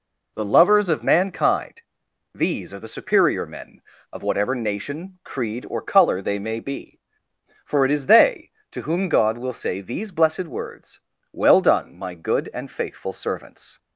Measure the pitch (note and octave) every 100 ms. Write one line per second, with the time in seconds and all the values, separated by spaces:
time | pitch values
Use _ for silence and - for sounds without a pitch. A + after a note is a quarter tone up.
0 | _ _ _ - G#2 B2+ F3+ G#3 F#3 C#3+
1 | B2+ D#3 G3 - C#3+ F2+ - - _ _
2 | _ _ _ G2+ F#3 B2+ F2 G2 A2 -
3 | - G#3 E3+ F#2+ D#2+ D#2 - - _ _
4 | _ F#2+ G2+ F#2+ G#2 B2+ A2 G2+ - D3
5 | F#3+ F#3 - - A2+ A#2 - A2+ - G3
6 | E3+ F#2+ G2 G2+ G#2+ A2+ C#3 C3+ E2+ _
7 | _ _ _ _ _ _ - D3 C3+ D3
8 | C3 A3+ A2+ - - _ _ B2 A#2+ F3
9 | F#3 C#3 G#2+ A#2 B2+ B2 G#2 F#2 F#2+ C3+
10 | G#3+ E3 D#3+ - F3 A2+ D2+ G#1 - -
11 | _ _ _ - G#2+ F3+ F3 G2+ B1+ E2
12 | F#2 F2 G#2+ B2 D#3+ - C3+ - F#2 -
13 | G2 - A2 F#2+ - - - - _